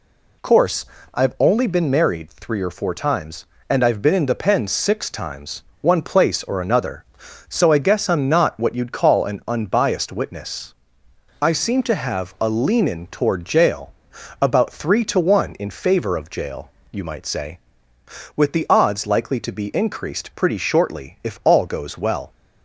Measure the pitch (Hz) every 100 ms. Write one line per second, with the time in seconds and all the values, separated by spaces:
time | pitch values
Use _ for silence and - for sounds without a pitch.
0 | _ _ _ _ - 226 95 - - -
1 | - - 131 - 139 220 247 170 160 139
2 | 160 82 - - - 110 92 - 98 -
3 | 147 117 78 - - _ _ 135 123 107
4 | 135 185 135 120 190 196 101 - - 214
5 | - - 82 69 73 - _ _ 156 175
6 | - 190 143 - - 98 90 120 85 69
7 | _ _ - - - - 165 151 139 208
8 | - 165 135 165 143 - 113 123 120 -
9 | 160 104 95 101 - 117 101 117 135 90
10 | - 98 127 78 - - - _ _ _
11 | _ _ _ _ 156 160 - 262 247 180
12 | 127 95 90 - 113 110 143 233 156 85
13 | 87 - 120 95 87 156 165 71 69 _
14 | _ - - - 139 127 123 - 151 220
15 | 220 190 165 196 82 - 104 - 180 190
16 | 107 85 76 - 71 67 - _ _ 101
17 | 82 73 - 82 73 87 _ _ _ _
18 | _ - - - 147 170 - 214 131 104
19 | 104 104 - 127 - 101 104 160 220 -
20 | 80 73 - - 180 101 - 160 175 78
21 | 69 - 113 - - 165 90 82 73 -
22 | 104 87 65 _ _ _